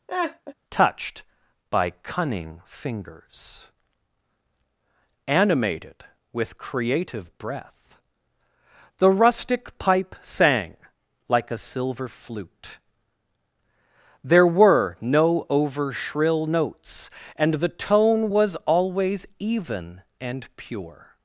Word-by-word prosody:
Touched - - +1 0.5
by - - +1
cunning 90 - -6
fingers, 110 - -12 1.6
animated 140 - +1 0.3
with - - -5
creative 125 - -4
breath, - - -12 1.0
the 190 - +7
rustic 235 +4 +2
pipe 185 0 +1
sang - - +2 0.5
like 120 -1 +1
a 115 - -5
silver 130 -1 -5
flute. 110 -5 -14 1.4
There 175 +1 +7
were 195 +4 +5
no 155 +7 +2
over 145 -1 -1
shrill 155 +6 -1
notes 160 -1 -4 0.3
and 155 +1 +2
the 175 +3 0
tone 215 +4 +2
was 210 -3 +2
always 185 +3 0
even 135 - -6 0.2
and 125 0 -8
pure. - - -13
155 Hz, 85 wpm, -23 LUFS, 125-190 Hz, 1.6 s, the